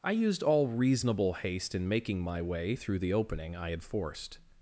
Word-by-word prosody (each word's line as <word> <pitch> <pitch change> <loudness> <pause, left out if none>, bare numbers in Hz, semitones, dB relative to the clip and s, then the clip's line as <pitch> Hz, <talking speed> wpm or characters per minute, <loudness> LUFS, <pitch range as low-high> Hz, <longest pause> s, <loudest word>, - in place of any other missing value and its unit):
I 195 - +1
used 215 -4 +2
all 150 -2 +5
reasonable 120 -5 +3
haste 90 +3 -4
in 90 -1 -2
making 110 -2 0
my 85 -1 -4
way 85 +6 -2
through 105 -6 -3
the 90 +1 -1
opening 85 -6 -2
I 85 -1 -6
had 85 -1 -5
forced. - - -6
95 Hz, 195 wpm, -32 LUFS, 85-120 Hz, -, all